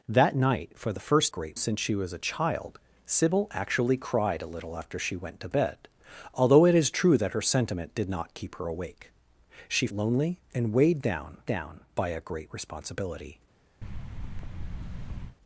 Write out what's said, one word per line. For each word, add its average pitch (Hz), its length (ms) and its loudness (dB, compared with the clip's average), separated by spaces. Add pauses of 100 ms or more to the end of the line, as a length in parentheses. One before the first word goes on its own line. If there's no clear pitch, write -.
That 135 280 6
night, 131 400 2
for - 160 -4
the 98 80 -8
first - 320 2
great 80 320 -8
since 110 240 -4
she - 140 -2
was 95 180 -2
a 87 60 -10
child, - 600 -4 (280)
Sybil 160 460 0
actually 123 460 0
cried 104 440 0
a 82 60 -6
little 82 300 -10
after 82 200 -10
she - 180 -4
went 87 260 -10
to 90 60 -10
bed, 117 400 -2 (460)
although 135 320 10
it 175 80 6
is 160 160 4
true 170 280 4
that 98 140 0
her 107 100 -2
sentiment 98 520 0
did 98 160 -2
not 90 240 -6
keep - 220 -10
her 87 120 -6
awake. 90 460 -8 (560)
She - 240 0
lonely 123 480 0 (140)
and 117 200 0
weighed 147 280 6
down 80 440 -4
down 85 360 -4 (140)
by 92 140 0
a 80 120 -4
great 80 320 -10
responsibility. 78 880 -10 (2000)